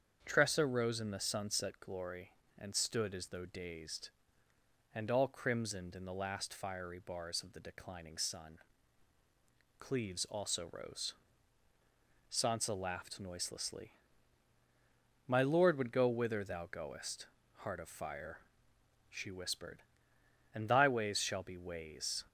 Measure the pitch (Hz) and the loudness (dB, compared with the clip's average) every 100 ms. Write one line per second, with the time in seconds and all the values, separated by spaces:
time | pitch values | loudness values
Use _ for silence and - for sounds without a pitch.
0 | _ _ - - 139 - 143 123 117 117 | _ _ 2 6 6 6 4 4 2 2
1 | 107 98 - 107 104 - 101 - - 95 | -2 -2 -2 -2 0 -2 -2 -6 -8 -6
2 | 90 90 92 _ _ - 104 - - 120 | -4 -6 -10 _ _ -12 -4 -2 0 0
3 | 104 92 85 90 87 95 87 82 80 - | 0 -2 -6 -8 -8 -8 -8 -8 -8 -10
4 | - _ _ _ _ _ _ _ _ 113 | -10 _ _ _ _ _ _ _ _ -6
5 | 110 123 131 - 131 117 110 98 90 90 | 2 4 4 2 2 2 0 -4 -8 -8
6 | 92 95 98 98 - - 98 92 90 87 | -6 -4 -2 -2 -6 -6 -6 -6 -6 -8
7 | 95 87 85 - 90 85 - - - 90 | -8 -6 -4 -4 -6 -12 -12 -12 -10 -10
8 | 80 82 - 87 80 82 - _ _ _ | -10 -4 -4 -4 -12 -18 -20 _ _ _
9 | _ _ _ _ _ _ _ _ - 131 | _ _ _ _ _ _ _ _ -4 -2
10 | 104 90 - 104 98 - 85 - - - | -2 -4 -4 -4 -2 -4 -4 -8 -10 -6
11 | - - _ _ _ _ _ _ _ _ | -8 -8 _ _ _ _ _ _ _ _
12 | _ _ _ - 120 113 - 98 92 90 | _ _ _ 2 2 2 0 0 -2 -4
13 | - - 95 87 - - - - - - | -8 -8 -8 -4 -6 -4 -6 -6 -14 -18
14 | _ - _ _ _ _ _ _ _ _ | _ -20 _ _ _ _ _ _ _ _
15 | _ _ - 127 135 170 180 143 120 127 | _ _ 4 4 6 8 8 6 2 4
16 | 123 117 117 110 95 87 85 87 76 64 | 4 4 0 0 -2 -6 -6 -6 -6 -6
17 | - - - _ _ - 110 87 82 - | -8 -8 -12 _ _ -8 -6 -4 -8 -6
18 | 76 71 78 - - _ _ _ _ _ | -6 -6 -8 -12 -18 _ _ _ _ _
19 | _ - 104 92 90 - 82 - - _ | _ -10 -8 -6 -4 -4 -6 -14 -20 _
20 | _ _ _ _ _ 110 110 123 143 120 | _ _ _ _ _ -4 6 10 10 6
21 | 104 98 - 95 92 90 87 85 78 73 | 0 0 0 -2 -4 -10 -6 -6 -8 -6
22 | - - - | -4 -4 -6